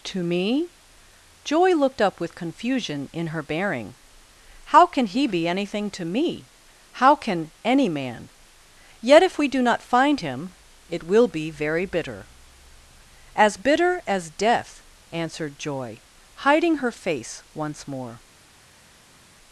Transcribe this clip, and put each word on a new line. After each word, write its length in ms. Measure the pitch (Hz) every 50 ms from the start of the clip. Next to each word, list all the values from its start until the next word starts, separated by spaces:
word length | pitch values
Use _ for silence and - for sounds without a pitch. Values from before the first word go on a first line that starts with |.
| _
"To 180 | - - 190 175
me," 500 | 170 175 180 185 208 247 294 349 349 - - - - - - - - - - - - - - -
Joy 320 | - 294 330 359 381 359
looked 260 | 302 277 262 262 -
up 180 | 220 185 - -
with 140 | 170 165 -
confusion 720 | - 180 165 160 - - 240 269 254 - - 147 143 139 - -
in 140 | 165 170
her 160 | 160 160 160 143
bearing. 520 | - 151 160 196 202 160 123 107 90 - - - - - - - - - - - - - - -
"How 220 | - - 302 359
can 180 | - - 285 247
he 220 | 190 175 254 285
be 200 | 262 190 170 165
anything 440 | 170 175 190 202 196 - 208 208 202
to 140 | - - -
me? 440 | 165 180 247 330 302 147 90 - - - - - - - - - - -
How 220 | - 254 262 302
can 360 | - - 233 185 165 160 156 - _ -
any 240 | 214 254 277 269
man" 440 | 190 156 143 135 127 117 - - - - - - - - - - - - - - - - -
"Yet 200 | - 233 285 320
if 160 | 370 359 -
we 100 | - 294
do 140 | 269 277 269
not 220 | 247 240 220 - -
find 380 | - - 247 269 294 302 -
him, 340 | 170 143 123 127 170 185 - - - - - - -
it 160 | - 170 170 156
will 240 | 165 196 226 247
be 220 | 214 165 156 156 160
very 340 | 151 143 147 151 160 165 190
bitter?" 460 | 185 - 170 147 139 110 95 - - - - - - - - - - - - - - - - - - - - - - -
"As 220 | 175 214 214 196
bitter 440 | 190 - 269 302 311 349 359 359 359 -
as 220 | - 196 190 165 160
death!" 540 | 156 - 196 226 240 - - - - - - - - - - -
answered 460 | - 170 165 160 - - 165 147 143
Joy, 420 | - - 156 139 135 127 117 107 - - _ _ - - - -
hiding 440 | - - 277 294 320 330 339 320
her 160 | 277 254 240
face 520 | - - - 196 156 123 113 - - - - - -
once 320 | 151 156 151 147 - -
more. 340 | - 139 131 127 117 113 123 - - - - - _ - - - - - - - - - - - - - - - - - - - -